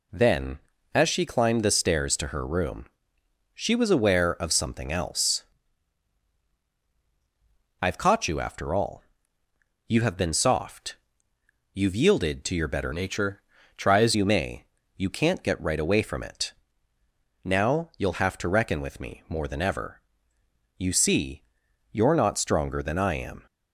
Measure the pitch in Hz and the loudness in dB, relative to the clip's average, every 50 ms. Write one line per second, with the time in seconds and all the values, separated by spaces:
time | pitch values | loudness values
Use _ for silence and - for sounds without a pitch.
0 | _ _ - 87 117 120 90 69 67 65 65 - _ _ _ _ _ _ - 127 | _ _ 0 4 4 4 4 2 -2 -6 -10 -12 _ _ _ _ _ _ 2 2
1 | 160 160 - - 175 - - 131 117 113 117 117 104 104 - - - 98 85 76 | 2 2 2 -2 -2 -2 0 2 2 4 2 2 2 2 2 2 2 2 2 2
2 | 71 69 - - 78 67 - 73 64 65 80 90 85 65 52 53 - _ _ _ | 0 -2 -2 -4 -4 -6 -6 -6 -6 -2 -2 -2 -2 -2 -6 -10 -14 _ _ _
3 | _ _ _ _ _ _ _ _ _ _ _ - - - 226 240 247 208 190 131 | _ _ _ _ _ _ _ _ _ _ _ -8 -2 0 0 2 4 2 4 4
4 | 107 104 92 90 87 85 - - - 80 - - 82 65 - - 64 65 78 90 | 4 4 4 4 2 0 0 -4 -4 -2 0 -2 -2 -4 -8 -10 -8 -6 -4 -4
5 | 82 - - - - - - - _ _ _ _ _ _ _ _ _ _ _ _ | -4 -4 -4 -2 -2 -2 -2 -4 _ _ _ _ _ _ _ _ _ _ _ _
6 | _ _ _ _ _ _ _ _ _ _ _ _ _ _ _ _ _ _ _ _ | _ _ _ _ _ _ _ _ _ _ _ _ _ _ _ _ _ _ _ _
7 | _ _ _ _ _ _ _ _ _ _ _ _ _ _ _ _ 87 90 - - | _ _ _ _ _ _ _ _ _ _ _ _ _ _ _ _ -2 -2 -2 2
8 | - 175 220 226 - - 80 69 60 57 - - 69 69 85 101 85 - - - | 2 2 2 2 0 -4 -4 -4 -4 -6 -8 -8 -6 -2 -2 -2 -2 -2 -8 -16
9 | _ _ _ _ _ _ _ _ _ _ _ _ _ _ _ _ _ _ 110 117 | _ _ _ _ _ _ _ _ _ _ _ _ _ _ _ _ _ _ 2 2
10 | 117 117 87 90 92 82 78 - - 131 117 - 95 - - - _ - - _ | 2 0 0 0 -2 0 0 0 2 2 2 0 -2 -8 -16 -14 _ -14 -14 _
11 | _ _ _ _ _ _ _ _ _ _ _ _ _ _ _ 98 98 98 90 107 | _ _ _ _ _ _ _ _ _ _ _ _ _ _ _ 0 0 0 2 4
12 | 147 196 208 - 85 78 71 65 - - 92 82 80 73 - 76 67 65 73 85 | 4 4 4 4 0 -2 -4 -4 -6 -4 -2 -2 -2 -2 -4 -4 -4 -4 -6 -6
13 | 95 92 - - 101 98 101 _ _ _ _ _ _ _ _ - - 98 98 104 | -6 -6 -4 -2 -4 -4 -4 _ _ _ _ _ _ _ _ -2 4 4 6 6
14 | 117 117 110 107 98 95 107 87 69 62 60 57 _ _ _ _ _ _ _ - | 6 4 4 2 2 2 2 2 0 -4 -10 -14 _ _ _ _ _ _ _ -4
15 | 92 92 - - 151 165 190 - - 101 92 - 82 85 78 76 76 82 101 107 | -4 -4 -2 0 0 0 0 0 -2 -2 -2 -2 -2 -4 -2 -2 0 2 2 2
16 | 101 - - 67 - - - _ - - _ _ _ _ _ _ _ _ _ _ | 0 -2 -6 -8 -10 -12 -8 _ -10 -10 _ _ _ _ _ _ _ _ _ _
17 | _ _ _ _ _ _ _ _ _ 92 92 98 101 117 143 160 165 - _ _ | _ _ _ _ _ _ _ _ _ 0 0 2 2 2 0 -2 -4 -8 _ _
18 | 95 92 87 - 95 95 - - - 87 92 107 117 - 95 76 69 69 - - | -2 -2 0 0 -2 -2 -2 -4 -4 0 0 0 2 0 -4 -4 -4 -8 -10 -10
19 | 67 57 - - _ - 80 80 73 69 - 71 87 98 87 - 52 - - _ | -14 -14 -14 -16 _ -8 -6 -6 -4 -4 -4 -2 -2 -2 -2 -4 -8 -10 -14 _
20 | _ _ _ _ _ _ _ _ _ _ _ _ _ _ _ _ 92 92 90 - | _ _ _ _ _ _ _ _ _ _ _ _ _ _ _ _ -4 0 2 2
21 | - 202 190 117 76 65 67 - _ _ _ _ _ _ _ _ _ _ - 113 | 2 2 2 0 0 -4 -10 -16 _ _ _ _ _ _ _ _ _ _ 0 2
22 | 107 139 170 156 113 101 - - - - 104 80 73 69 65 71 69 78 78 90 | 2 4 4 4 2 2 0 -2 -2 0 0 0 0 0 -4 -4 -4 -2 -2 0
23 | 98 98 80 65 60 - - - - _ _ _ _ _ | 0 0 -2 -4 -6 -8 -12 -16 -20 _ _ _ _ _